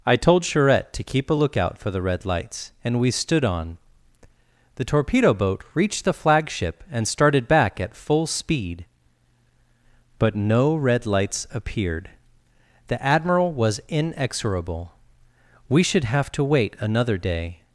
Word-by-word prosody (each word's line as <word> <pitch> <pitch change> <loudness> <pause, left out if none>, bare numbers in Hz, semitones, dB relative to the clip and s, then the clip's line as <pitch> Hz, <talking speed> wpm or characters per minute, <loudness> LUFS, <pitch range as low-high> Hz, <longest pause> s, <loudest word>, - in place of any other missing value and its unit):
I 125 0 +6
told 170 +7 +4
Charette 145 -6 +2
to - - -7
keep 135 +2 -3
a 155 - +3
lookout 150 -2 0
for 105 - -5
the 95 -1 -4
red 90 0 -3
lights, 90 -3 -5
and 120 0 -1
we 125 0 +3
stood 155 +5 +1
on. 85 -5 -3 1.0
The - - -4
torpedo 150 - +3
boat 95 -1 -2
reached 190 +7 0
the 185 - +3
flagship 155 - 0
and 115 -3 -2
started 140 -3 +3
back 155 -1 +4
at - - -6
full 155 +2 0
speed. 110 - -3 1.3
But 110 -2 +1
no 115 +9 +3
red 120 -6 +1
lights 100 -1 -1
appeared. 90 -5 -5 0.8
The - - -4
admiral 175 +5 +3
was 110 -7 0
inexorable. 105 - -4 0.8
We 155 +8 +6
should 185 +2 +2
have 135 +4 -1
to 145 - -1
wait 135 -8 +1
another 110 +1 0
day. 85 -2 -5
120 Hz, 145 wpm, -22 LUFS, 95-155 Hz, 1.3 s, I